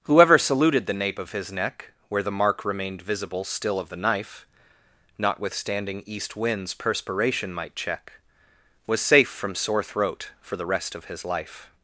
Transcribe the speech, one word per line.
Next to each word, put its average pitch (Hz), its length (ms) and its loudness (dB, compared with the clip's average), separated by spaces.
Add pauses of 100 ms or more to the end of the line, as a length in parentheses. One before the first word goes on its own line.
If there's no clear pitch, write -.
Whoever 165 340 10
saluted 139 480 2
the 101 60 -2
nape 98 260 -4
of 92 120 -10
his 98 200 -6
neck, 95 400 -6 (180)
Where 101 140 0
the 101 80 -2
mark 101 340 0
remained 95 360 -4
visible 95 420 -4
still 101 360 -2
of 85 120 -8
the 90 60 -10
knife, 101 500 -4 (720)
Notwithstanding 101 880 -4
east 104 320 -10
winds 107 360 -2
perspiration 104 800 -2
might 82 220 -8
check, - 380 -8 (720)
Was 113 160 0
safe 143 260 6
from 98 260 -8
sore 107 300 0
throat - 560 -2
for - 160 -6
the 87 100 -6
rest 92 300 -2
of 85 100 -10
his 87 200 -10
life. 85 440 -6 (140)